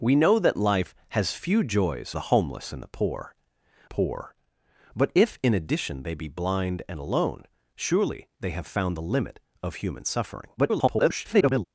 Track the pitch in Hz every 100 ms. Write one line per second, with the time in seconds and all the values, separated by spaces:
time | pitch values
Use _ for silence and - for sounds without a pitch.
0 | 113 143 160 220 175 - 104 98 90 _
1 | _ 113 98 - - 214 139 101 90 65
2 | - 78 - 120 78 58 - 67 52 -
3 | 98 58 - _ _ _ _ _ _ -
4 | 87 50 - _ _ _ _ _ _ -
5 | 143 175 214 - 123 104 80 151 - 69
6 | 73 80 78 76 87 95 92 90 - 82
7 | 73 127 143 62 - _ _ - - 180
8 | 185 58 - _ 95 82 - 104 92 82
9 | 82 135 - - _ _ 87 - 98 62
10 | - 120 110 - - - 139 202 127 -
11 | 160 - - 220 - 127 -